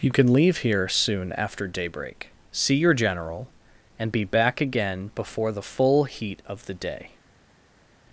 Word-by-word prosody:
You 135 - +3
can 125 -1 +5
leave 165 +6 +5
here 105 -7 +1
soon 95 -2 +1
after 105 -1 -4
daybreak, 90 -2 -8 0.2
see 135 - +2
your 165 +4 +5
general, 85 -8 -3 0.5
and 110 0 -3
be 115 -2 0
back 115 +5 +2
again 105 -8 -2
before 110 0 -4
the 105 -2 -7
full 135 +6 +3
heat 110 -6 -9
of 100 0 -11
the 95 - -8
day." 90 - -9
110 Hz, 155 wpm, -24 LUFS, 95-130 Hz, 0.5 s, can